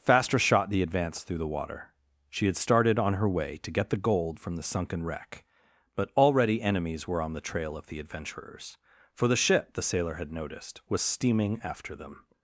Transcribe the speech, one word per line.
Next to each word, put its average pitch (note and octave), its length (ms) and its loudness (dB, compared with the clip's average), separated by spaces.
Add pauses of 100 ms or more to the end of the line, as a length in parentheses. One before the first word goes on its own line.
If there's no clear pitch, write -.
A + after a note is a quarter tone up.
Faster B2+ 380 4
shot G2+ 320 4
the G2 100 2
Advance E2+ 400 -2
through F2 160 -6
the D#2+ 80 -2
water. D2 480 -8 (340)
She - 200 0
had F#2 100 2
started A#2 400 4
on G2+ 160 2
her G2+ 160 2
way D#2 280 -2
to - 120 -12
get F#2+ 220 -2
the A2 60 2
gold F#2 420 0
from F2 160 -6
the E2 80 -8
sunken F2 400 -4
wreck, - 420 -8 (480)
but - 220 -2
already C3 460 4
enemies E2+ 440 0
were F2 160 -2
on D#2+ 120 -4
the D2+ 80 -6
trail D#2 340 -6
of D2+ 120 -12
the D#2 120 -10
adventurers, - 760 -12 (360)
for A#2+ 140 0
the A#2+ 80 4
ship - 380 2
the - 80 -4
sailor E2+ 320 0
had D#2+ 180 -8
noticed - 560 -10
was G2+ 140 0
steaming A2 600 0
after - 340 -10
them. C#2+ 300 -16 (180)